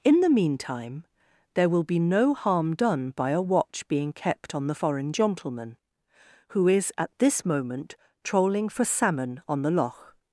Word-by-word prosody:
In 300 +6 +7
the 370 - +4
meantime 140 - 0 0.5
there 180 -1 +4
will 170 0 +2
be 170 +2 -1
no 200 +11 +3
harm 175 - 0
done 155 - 0
by 130 +1 -2
a 165 +4 +1
watch 185 -2 -1
being 145 -1 -2
kept 155 - -5
on 140 -1 -3
the 150 - -2
foreign 150 -2 -2
gentleman 140 - -2 0.7
who 185 -3 +2
is 190 0 +3
at 165 - -3
this 270 -1 +3
moment 140 -4 -4 0.3
trolling 200 0 +1
for 245 +4 -1
salmon 140 - 0
on 145 -2 -2
the 150 +2 0
loch." 160 -8 -2
165 Hz, 170 wpm, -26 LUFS, 140-195 Hz, 0.7 s, In